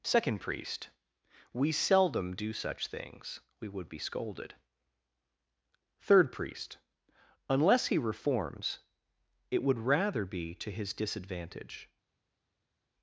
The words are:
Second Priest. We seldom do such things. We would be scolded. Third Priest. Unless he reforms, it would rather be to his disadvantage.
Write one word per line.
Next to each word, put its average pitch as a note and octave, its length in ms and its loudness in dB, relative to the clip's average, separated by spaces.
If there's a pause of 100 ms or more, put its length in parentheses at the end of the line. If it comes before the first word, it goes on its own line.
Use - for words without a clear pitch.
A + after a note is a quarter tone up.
Second C3+ 360 2
Priest. - 500 -8 (640)
We C#3 180 2
seldom C3+ 640 4
do G#2+ 180 -4
such - 340 -6
things. - 520 -10 (200)
We A2 80 -6
would F#2+ 200 -6
be D#2 120 -12
scolded. - 560 -6 (1400)
Third F#3 320 6
Priest. - 460 -8 (760)
Unless D#3+ 360 6
he E3+ 120 4
reforms, A2+ 800 -2 (720)
it B2 100 2
would C3 160 2
rather C3+ 480 0
be F2 300 -4
to - 160 -8
his G2+ 220 -4
disadvantage. - 1000 -6 (1120)